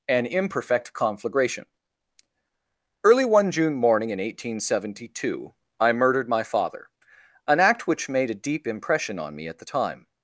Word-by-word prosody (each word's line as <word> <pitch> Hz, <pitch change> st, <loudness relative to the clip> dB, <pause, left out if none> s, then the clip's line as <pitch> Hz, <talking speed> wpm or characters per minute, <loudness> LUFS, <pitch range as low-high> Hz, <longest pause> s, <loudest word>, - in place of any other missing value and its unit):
AN 125 Hz, -1 st, +2 dB
IMPERFECT 175 Hz, -8 st, -2 dB
CONFLAGRATION 120 Hz, +5 st, -2 dB, 1.4 s
Early 255 Hz, +4 st, +8 dB
one 210 Hz, -6 st, +4 dB
June 160 Hz, -2 st, +1 dB
morning 115 Hz, -3 st, +3 dB
in 100 Hz, -, -5 dB
eighteen 115 Hz, +2 st, -6 dB
seventy 105 Hz, +2 st, -4 dB
two -, -, -6 dB, 0.3 s
I 115 Hz, +1 st, +5 dB
murdered 130 Hz, +1 st, +2 dB
my 115 Hz, -2 st, +1 dB
father 110 Hz, -, -4 dB, 0.6 s
an 150 Hz, +3 st, +4 dB
act 230 Hz, +6 st, +5 dB
which 165 Hz, -4 st, -2 dB
made 130 Hz, -2 st, 0 dB
a 100 Hz, -3 st, -9 dB
deep 150 Hz, +5 st, -4 dB
impression 115 Hz, -, -2 dB
on 75 Hz, -1 st, -9 dB
me 80 Hz, +2 st, -10 dB
at 80 Hz, 0 st, -12 dB
the -, -, -19 dB
time. -, -, -4 dB
120 Hz, 160 wpm, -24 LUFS, 110-155 Hz, 1.4 s, Early